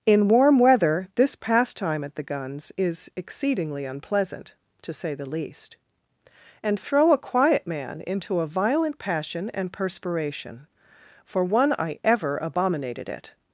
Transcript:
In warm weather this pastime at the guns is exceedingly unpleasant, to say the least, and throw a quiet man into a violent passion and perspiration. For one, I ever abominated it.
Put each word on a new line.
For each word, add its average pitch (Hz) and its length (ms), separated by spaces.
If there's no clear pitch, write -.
In 208 220
warm 262 300
weather 190 580
this 269 200
pastime 208 680
at 143 120
the 151 80
guns 139 520
is 175 400
exceedingly 175 720
unpleasant, 165 680
to - 120
say 156 200
the 139 160
least, 151 480
and 208 160
throw 302 320
a 285 60
quiet 262 500
man 151 400
into 185 320
a 160 80
violent 254 500
passion 170 560
and 185 200
perspiration. 156 960
For 185 180
one, 240 300
I - 300
ever 190 340
abominated 156 720
it. - 240